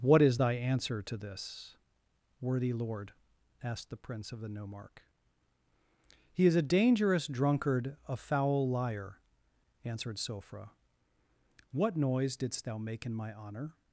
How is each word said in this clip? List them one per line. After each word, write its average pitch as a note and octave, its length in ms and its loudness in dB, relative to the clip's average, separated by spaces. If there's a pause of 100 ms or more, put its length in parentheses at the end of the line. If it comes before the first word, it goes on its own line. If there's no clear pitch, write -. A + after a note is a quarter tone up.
"What D3+ 220 8
is B2+ 160 6
thy B2 160 2
answer B2 480 -2
to A2 160 -8
this, - 580 -12 (640)
worthy B2+ 320 0
lord?" A2+ 400 -6 (500)
asked A#2 280 -8
the A#2 80 -10
prince A2 340 -10
of A#2 80 -10
the A2 80 -8
nomarch. G#2 560 -12 (1300)
"He F3+ 140 4
is E3+ 100 8
a E3+ 60 6
dangerous F#3+ 680 4
drunkard, C#3 720 0 (100)
a C3+ 80 -4
foul C#3 540 0
liar," A2+ 500 -4 (640)
answered A2+ 340 -8
Sofra. G2+ 540 -10 (1000)
"What F3+ 240 0
noise C3 400 0
didst - 260 -6
thou A2 140 -6
make A2 280 -8
in A#2 80 -4
my A2 200 -6
honor?" G#2+ 420 -12 (180)